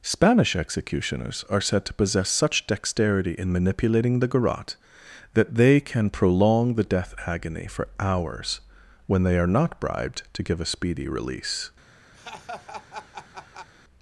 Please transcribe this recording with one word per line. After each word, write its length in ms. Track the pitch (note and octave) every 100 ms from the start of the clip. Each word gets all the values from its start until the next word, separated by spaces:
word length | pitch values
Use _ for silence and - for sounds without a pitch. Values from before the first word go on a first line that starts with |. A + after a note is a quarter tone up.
Spanish 540 | - - F#3 A#3+ -
executioners 880 | F2 D#2 - - C#2+ - C2+ A#1 - -
are 140 | G2+
said 240 | - G2+
to 80 | -
possess 340 | - G2 G2+ F#2+
such 380 | - D3+ -
dexterity 720 | - G2+ - - G#2+ G2 F#2 -
in 140 | F#2
manipulating 680 | F2+ F2+ - A2+ A2+ B2 B2
the 80 | B2+
garrote 480 | C3 A#2 - - - _ - - - -
that 180 | A2 G#2
they 240 | A#2 B2 C#3+
can 300 | - A#2+ G#2
prolong 640 | - F#2 F2+ G#2+ A2+ A#2+
the 100 | A2+
death 300 | G2+ F#2 F2+ - -
agony 400 | E2+ - E2 F#2
for 220 | - - -
hours 640 | G2 F#2 E2 A1 - - - - - _ -
when 180 | F#2+
they 140 | F#2 F2+
are 80 | F2
not 320 | G#2+ E3 -
bribed 440 | - - B1 - -
to 100 | -
give 180 | - E2+
a 60 | D#2+
speedy 400 | - F2+ D2+ C#2
release. 640 | C2 B1+ B1+ - - - _ _ _ - - A#3+ A3+ - A3+ - G3+ - G#3+ - G3 - F#3+ - - F3+ _ _ _